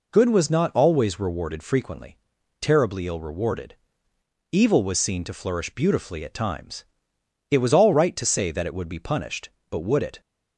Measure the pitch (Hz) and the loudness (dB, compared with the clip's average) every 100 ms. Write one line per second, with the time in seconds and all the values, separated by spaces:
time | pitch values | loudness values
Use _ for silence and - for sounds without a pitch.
0 | _ 202 240 214 151 160 170 120 156 156 | _ 4 6 4 2 0 2 4 4 4
1 | 107 92 95 87 80 78 - 135 - 67 | 0 -2 -4 -4 -6 -8 -2 -2 -2 -14
2 | 60 _ _ _ _ _ - 151 113 95 | -14 _ _ _ _ _ 2 2 2 -2
3 | 87 85 80 80 113 82 65 - _ _ | -4 -6 -8 -4 -2 -2 -8 -20 _ _
4 | _ _ _ _ _ 180 233 170 95 92 | _ _ _ _ _ 2 4 4 2 -2
5 | - 90 85 95 95 87 82 - 175 160 | -2 -4 -6 -8 -6 -6 -6 -2 0 0
6 | - 80 78 - 110 73 - - _ _ | -4 -10 -10 -6 -6 -6 -12 -18 _ _
7 | _ _ _ _ _ 139 123 156 214 151 | _ _ _ _ _ 0 4 4 6 4
8 | 175 - - - 92 80 85 85 82 82 | 0 -2 -4 -2 -2 -2 -4 -6 -8 -8
9 | - 147 58 - - _ _ 90 87 143 | -6 -6 -4 -10 -12 _ _ -8 -2 -2
10 | - - _ _ _ | -2 -10 _ _ _